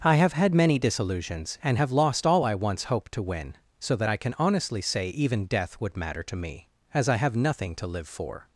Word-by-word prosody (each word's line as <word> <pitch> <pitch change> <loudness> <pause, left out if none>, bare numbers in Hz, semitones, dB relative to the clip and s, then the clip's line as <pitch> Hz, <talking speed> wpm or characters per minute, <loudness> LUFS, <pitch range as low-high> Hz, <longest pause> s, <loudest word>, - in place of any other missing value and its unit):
"I 160 -1 +7
have 175 +2 +6
had 180 +3 +3
many 165 -4 +6
disillusions 90 -8 -2
and 135 -6 +1
have 145 -1 +1
lost 150 +1 +3
all 170 +1 +6
I 105 - +1
once 100 -1 -2
hoped - - -3
to - - -5
win; 85 -8 -7 0.2
so - - 0
that 110 0 0
I 110 - +2
can 120 +3 -5
honestly 160 - +1
say 90 +1 -1
even 125 -5 -1
death 90 +3 -2
would 100 -4 -5
matter 80 -2 -5
to 95 - -8
me, 85 -4 -10 0.2
as - - +2
I - - +4
have 145 -6 0
nothing 115 - -1
to - - -6
live 85 -3 -8
for. - - -10
110 Hz, 230 wpm, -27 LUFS, 90-150 Hz, 0.2 s, I